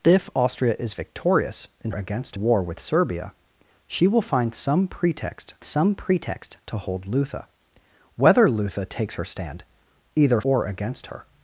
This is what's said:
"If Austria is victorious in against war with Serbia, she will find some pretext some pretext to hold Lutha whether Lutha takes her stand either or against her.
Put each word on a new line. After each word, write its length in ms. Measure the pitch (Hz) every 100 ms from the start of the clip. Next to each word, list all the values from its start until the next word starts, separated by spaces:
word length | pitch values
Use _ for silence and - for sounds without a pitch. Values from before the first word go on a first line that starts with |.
"If 260 | 165 185 -
Austria 400 | - 123 - 123 -
is 140 | 113
victorious 720 | - 87 - 175 180 71 - - _
in 100 | 113
against 420 | 104 98 104 -
war 300 | 98 107 110
with 180 | 87 90
Serbia, 520 | - 165 151 85 - _ _ _ _ _ _
she 200 | - 185
will 160 | 226
find 320 | - 131 117
some 320 | - - 156 185
pretext 680 | - 175 - 87 - - -
some 300 | - - 185 196
pretext 600 | - 185 - - - - -
to 100 | 107
hold 280 | 95 92 92
Lutha 400 | 123 139 78 - _ _ _ _ _ _ -
whether 320 | 139 214 190
Lutha 340 | 107 101 101
takes 300 | 98 - 107
her 100 | -
stand 400 | - - 82 78 - _ _ _ _ -
either 260 | 143 117
or 240 | 135 131
against 420 | 98 95 104 123 -
her. 180 | - - _